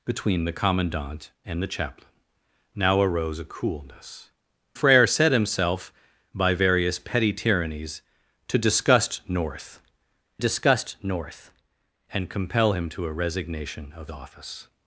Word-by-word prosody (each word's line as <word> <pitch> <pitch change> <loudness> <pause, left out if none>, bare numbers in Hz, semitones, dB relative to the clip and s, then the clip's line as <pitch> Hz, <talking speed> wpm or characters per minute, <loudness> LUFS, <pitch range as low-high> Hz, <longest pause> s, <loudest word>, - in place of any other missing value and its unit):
Between 100 -8 -1
the 85 - -3
Commandant 80 -8 -2
and 85 +1 -5
the 95 - -2
chaplain - - -7 0.7
now 95 0 +3
arose 85 -4 -1
a 85 - -9
coolness, 70 -3 -9 0.4
Frere 130 -4 +7
set 160 0 +4
himself, 95 -7 0 0.4
by 95 -1 +2
various 90 -1 +2
petty 110 +3 0
tyrannies, 80 -8 -2 0.5
to - - +1
disgust - - +3
North 85 -6 -5 0.6
disgust - - +1
North, 90 -6 -7 0.6
and 95 -4 -4
compel 105 +3 +1
him 85 -4 -4
to 85 +2 -7
a 80 - -6
resignation 80 -3 -6
of 80 -2 -14
office. - - -13
90 Hz, 120 wpm, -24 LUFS, 80-95 Hz, 0.7 s, Frere